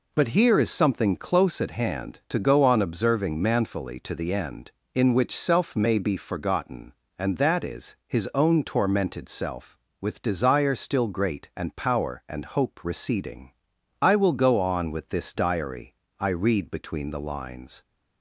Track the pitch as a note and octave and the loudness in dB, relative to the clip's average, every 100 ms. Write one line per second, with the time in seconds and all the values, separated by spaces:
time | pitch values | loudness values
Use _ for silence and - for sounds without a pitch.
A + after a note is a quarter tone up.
0 | _ - B2 C#3+ A#3+ F#3+ A2 - D3+ A#2+ | _ 0 2 4 6 6 2 4 2 4
1 | G#2 F2+ - F3+ F#3+ - F#2 F2 A2+ C#2 | 0 0 2 2 4 0 -6 -2 -4 -4
2 | A1+ - _ A2+ G2 C#3+ C3+ A#2+ F#2 F2 | -8 -14 _ 0 2 4 6 4 2 0
3 | A#2 A2+ F#2+ D#2 G#2 A#2+ A2+ E2 B1+ B1+ | 0 2 0 0 2 2 -2 -4 -8 -10
4 | - D#2 E2+ G2 D#2 A#1 B1 _ _ B2+ | -8 -4 -2 -2 -4 -10 -16 _ _ 2
5 | B2+ B2 B2 - - F3 F3 - A2+ A2 | 4 4 0 -4 0 0 2 0 2 2
6 | G2 F#2+ - F2 G2 F#2 - B1 A#1 _ | 0 -2 -4 -4 -2 -2 -4 -14 -14 _
7 | _ - F#2+ F#2 D3 F3 E2+ A#1+ - - | _ -4 -2 2 0 0 -4 -10 -14 -20
8 | _ A#2+ G2 C3+ D#3+ E3 - B2 G2 G2 | _ -2 0 2 4 2 2 0 2 2
9 | F#2+ F2 - - E2 B1 - _ _ _ | 0 -4 -10 -6 -6 -6 -14 _ _ _
10 | G#2 - A2+ F2+ B2+ C#3+ C#3+ B2+ - C3+ | -6 -4 -4 2 2 4 2 -2 -2 0
11 | A#2 F#2 G2 D2 - - F2+ - C3 B2 | 0 0 -2 -2 -10 -8 -8 -4 -2 0
12 | C#2+ B1 - D2+ - - C3+ - E2+ E2+ | -2 -6 -10 -10 -4 -2 -2 -2 -6 -4
13 | - A2 C#2+ A#1+ C2 _ _ _ _ _ | -2 -4 -4 -12 -18 _ _ _ _ _
14 | D#3 G#3 G3 C3+ C3 A#2 F#2 F2+ E2 D#2 | 2 4 2 4 2 4 2 0 -2 -4
15 | - F2+ - - F2 F2 C#2+ B1+ - _ | -4 -4 -4 -2 -2 0 -4 -8 -14 _
16 | _ _ G2 F2 G#2+ A2 D2+ D#2+ - D#2 | _ _ -2 0 2 0 -2 -10 -6 -6
17 | C#2+ D2 D2 C#2+ B1+ B1 B1+ - _ _ | -6 -6 -6 -8 -10 -14 -16 -20 _ _
18 | _ _ | _ _